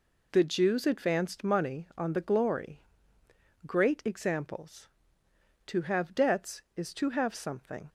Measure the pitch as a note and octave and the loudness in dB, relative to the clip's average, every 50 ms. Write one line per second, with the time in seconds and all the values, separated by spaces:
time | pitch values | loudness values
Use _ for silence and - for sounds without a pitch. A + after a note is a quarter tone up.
0 | _ _ _ _ _ _ - F#3 E3+ D#3 - - F#3 F#3+ A3 B3+ - D4+ B3 - | _ _ _ _ _ _ 4 4 4 4 2 2 4 4 4 2 2 0 0 2
1 | - F3 E3 E3 F#3 F3 - - - G3 G3+ G3 D#3+ C3 C3 D3+ E3+ - _ - | 0 0 0 0 0 -2 -6 -6 0 2 2 2 2 0 -4 -8 -12 -12 _ -6
2 | E3+ E3 D#3+ F3+ E3+ - G#3 G#3+ A#3 A#3 E3 - - - C#3+ - _ _ _ _ | -4 -2 -2 -2 0 2 2 2 2 0 -2 -4 -6 -10 -16 -20 _ _ _ _
3 | _ _ _ _ _ _ _ _ _ _ _ _ - D#3 - F3+ F#3 C4 D4+ - | _ _ _ _ _ _ _ _ _ _ _ _ -14 -2 2 4 4 4 2 0
4 | - A3 F#3+ - - G3 E3 D#3 D3 - - - D#3 D#3+ - - - _ _ _ | -4 -6 -6 -2 -2 0 0 0 -4 -6 -10 -12 -12 -14 -20 -20 -20 _ _ _
5 | _ _ _ _ _ _ _ _ _ _ _ _ _ - - F#3 D#3 E3 G3 F3+ | _ _ _ _ _ _ _ _ _ _ _ _ _ -4 -4 -4 0 0 0 0
6 | F3 - F#3 - C#4 C4+ F3+ E3 - - - - _ _ _ - E3+ - - - | 0 -2 2 2 4 4 4 0 -2 -10 -16 -16 _ _ _ -8 -8 -8 -4 -2
7 | C#4+ C#4 A#3+ C#4+ C4 A#3 - - - D#3 C#3 C3 _ - C3+ - - D3 | -2 0 0 0 -2 -2 -4 -6 -8 -8 -8 -8 _ -12 -12 -12 -10 -14